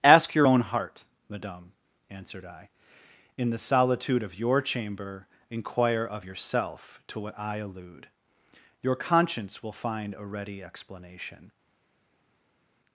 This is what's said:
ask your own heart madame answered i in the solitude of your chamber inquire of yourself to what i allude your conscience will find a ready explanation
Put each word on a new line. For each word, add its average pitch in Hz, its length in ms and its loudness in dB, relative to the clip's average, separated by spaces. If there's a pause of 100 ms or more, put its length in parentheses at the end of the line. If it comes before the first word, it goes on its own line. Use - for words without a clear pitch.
ask 151 300 10
your 147 160 6
own 131 160 8
heart 104 440 -4 (220)
madame 92 460 -12 (380)
answered 95 340 -12
i 87 240 -16 (680)
in 120 100 2
the 113 80 0
solitude 127 640 2
of 98 160 -10
your 123 220 4
chamber 101 680 -6 (220)
inquire 117 560 0
of 101 220 -8
yourself 92 800 -6
to - 140 -10
what 104 180 -10
i 107 200 -6
allude 92 500 -12 (760)
your 127 140 2
conscience 165 680 0
will 107 100 -8
find 107 440 -6
a 104 100 -12
ready 101 380 -10
explanation 90 880 -16 (1400)